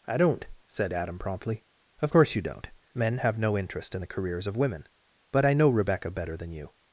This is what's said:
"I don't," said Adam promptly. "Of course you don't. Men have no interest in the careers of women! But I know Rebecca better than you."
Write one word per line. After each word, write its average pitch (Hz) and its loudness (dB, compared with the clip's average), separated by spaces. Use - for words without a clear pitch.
"I 117 -2
don't," 160 2
said 95 -2
Adam 87 -4
promptly. 98 -4
"Of 151 -2
course 160 6
you 101 0
don't. - -8
Men 117 0
have 110 0
no 107 2
interest 92 -6
in 92 -4
the 90 -6
careers 90 -4
of 101 -6
women! 113 -2
But 135 4
I 139 6
know 147 6
Rebecca 98 2
better 85 -6
than 85 -10
you." 76 -12